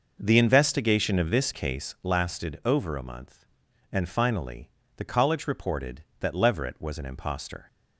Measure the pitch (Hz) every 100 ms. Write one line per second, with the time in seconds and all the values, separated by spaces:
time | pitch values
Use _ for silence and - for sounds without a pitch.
0 | _ - 107 113 117 131 147 - 110 107
1 | - 95 82 117 139 - 71 65 - -
2 | 90 90 87 - 82 73 117 143 90 71
3 | 64 60 65 _ _ _ _ _ _ 98
4 | 87 - 123 107 64 58 - _ _ -
5 | 101 120 139 160 - 131 98 73 65 62
6 | - _ 90 90 117 90 65 - 78 76
7 | 67 65 76 69 - 50 - _ _